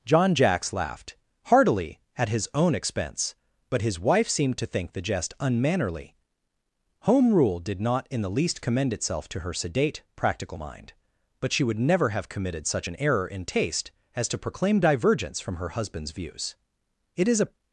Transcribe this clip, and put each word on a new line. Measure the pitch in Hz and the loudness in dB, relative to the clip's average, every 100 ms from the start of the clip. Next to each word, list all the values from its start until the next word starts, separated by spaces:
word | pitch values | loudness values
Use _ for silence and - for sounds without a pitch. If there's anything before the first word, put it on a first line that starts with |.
John | - 160 190 | 6 6 6
Jacks | 151 120 90 - | 6 4 4 -2
laughed | 95 78 - - - _ _ | -4 -4 -6 -16 -20 _ _
heartily | - 254 220 104 78 - _ | 4 6 6 4 -2 -10 _
at | - 117 | -4 0
his | 113 - | 0 -2
own | 139 175 | 2 2
expense, | 104 - - 78 50 - - _ _ _ | 2 -2 -4 -4 -4 -8 -8 _ _ _
but | 127 | 0
his | 113 87 | 0 0
wife | 104 190 233 | 2 2 2
seemed | - 139 123 | 0 0 0
to | |
think | 113 107 87 | -4 -4 -4
the | 98 | -6
jest | 90 95 - - | -4 -4 -4 -4
unmannerly. | 139 117 139 185 104 82 69 _ _ _ _ _ _ _ _ _ | 0 2 2 0 -2 -6 -12 _ _ _ _ _ _ _ _ _
Home | - 269 247 | 2 4 6
Rule | 196 120 87 | 6 4 2
did | 90 92 | -4 -2
not | 113 127 - | 0 -2 -2
in | 123 | -4
the | 98 | -2
least | 107 170 - | 0 -2 -2
commend | - 120 139 | -2 0 0
itself | 104 - 80 - | -2 -4 -6 -6
to | 92 | -8
her | 85 | -6
sedate, | 80 87 101 151 - _ - | -6 -4 -2 -2 -4 _ -2
practical | 110 - 98 87 | -2 -2 -8 -10
mind, | 76 53 52 _ _ _ _ _ | -12 -14 -20 _ _ _ _ _
but | 131 | -4
she | - | 0
would | 123 107 | 0 2
never | 131 180 131 | 2 2 2
have | 101 - | -2 -6
committed | 101 92 82 76 | -6 -4 -4 -4
such | 98 92 | -6 -6
an | 85 | -4
error | 147 117 92 | 0 0 -2
in | 98 | -6
taste | 87 233 104 - - _ _ - | -4 -2 -2 -4 -8 _ _ -6
as | 117 | -6
to | 110 | -4
proclaim | 117 - 190 214 | -8 -2 2 4
divergence | 165 135 175 226 - - | 4 2 2 0 -2 -8
from | - 87 | -8 -6
her | 90 | -6
husband's | 117 101 82 76 | -6 -6 -8 -10
views. | 98 82 - - - _ _ _ _ _ - | -10 -10 -8 -12 -12 _ _ _ _ _ -2
"It | 196 | 2
is | 226 | 2
a | 190 _ _ | 0 _ _